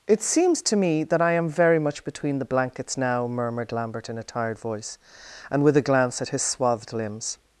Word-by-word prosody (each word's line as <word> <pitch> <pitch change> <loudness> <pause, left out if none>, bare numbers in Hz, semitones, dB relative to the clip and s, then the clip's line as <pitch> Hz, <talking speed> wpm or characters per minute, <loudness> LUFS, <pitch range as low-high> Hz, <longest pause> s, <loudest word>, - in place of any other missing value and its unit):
"It 215 +1 +4
seems 330 +6 +3
to 220 - +3
me 170 -6 +2
that 165 +1 +1
I 170 0 +4
am 170 0 +1
very 165 +1 +5
much 145 -2 -2
between 145 -1 -4
the 135 - -7
blankets 130 0 -2
now," 125 -2 0
murmured 120 0 -4
Lambert 115 0 -6
in 115 - -8
a 115 - -8
tired 115 -1 -5
voice, 110 0 -8 0.5
and 140 +1 +2
with 150 0 +6
a 150 - +4
glance 130 -2 +2
at 125 - -6
his 135 -2 -2
swathed 120 -4 0
limbs. 110 0 -5
130 Hz, 215 wpm, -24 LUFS, 115-155 Hz, 0.5 s, with